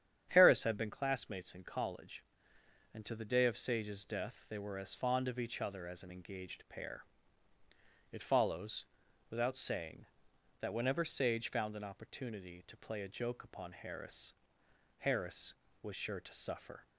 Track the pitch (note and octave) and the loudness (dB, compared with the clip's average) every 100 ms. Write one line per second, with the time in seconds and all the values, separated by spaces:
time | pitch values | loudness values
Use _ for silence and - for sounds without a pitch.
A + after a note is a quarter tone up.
0 | _ _ - F3+ F3+ B2+ A2+ G#2 A2 - | _ _ 6 10 12 10 4 0 -2 -2
1 | C#3 C3+ - G2 - F#2 F2+ B2+ A2 F2+ | -2 0 -2 -4 -4 -8 -6 -2 -2 -4
2 | - - _ _ _ - - _ _ A2+ | -12 -16 _ _ _ -20 -20 _ _ -10
3 | G#2+ A2 G#2+ B2 B2 A2+ - A#2 G#2 G2 | -6 -6 2 4 4 2 0 0 0 -6
4 | - G2+ G2 - - G#2+ G#2 G2 F#2+ - | -4 -2 -2 -6 -8 -6 -4 -4 -6 -2
5 | B2 B2+ B2+ A#2+ A#2 - G#2+ F#2+ F2 F2+ | 0 2 0 -2 -4 -2 -4 -4 -6 -8
6 | F2+ F#2 F2 F#2+ F#2 - - - E2 - | -8 -10 -8 -8 -8 -10 -12 -10 -8 -10
7 | - _ _ _ _ _ - - - - | -14 _ _ _ _ _ -20 -20 -20 -20
8 | _ G#2+ - C3 G#2+ E2+ G#2 - - _ | _ -12 4 4 6 0 -4 -8 -10 _
9 | _ _ _ A#2 B2 - - G2+ E2 - | _ _ _ 0 0 2 0 0 -4 -12
10 | - _ - _ _ _ G#2+ A2 B2+ C#3+ | -18 _ -20 _ _ _ -2 0 2 2
11 | D#3+ - B2+ A2+ - A#2+ A2 G#2 G2+ - | 0 4 4 2 0 0 0 -2 -6 -8
12 | A2+ - B2+ G#2+ F#2 F2 - - - A2 | -12 -8 -6 -6 -8 -14 -16 -18 -6 -4
13 | G2 - A#2+ A#2+ - E2+ F2 F2 F#2 E2 | -4 -2 -4 -4 -10 -10 -10 -10 -10 -8
14 | - - - - _ _ _ _ _ _ | -4 -4 -4 -10 _ _ _ _ _ _
15 | C#3 A#2+ F2+ - - - _ _ G#2+ G2 | 0 0 -2 -6 -8 -10 _ _ -8 -6
16 | - G2 - - - - - - - | -4 -6 -6 -6 -4 -4 -8 -16 -16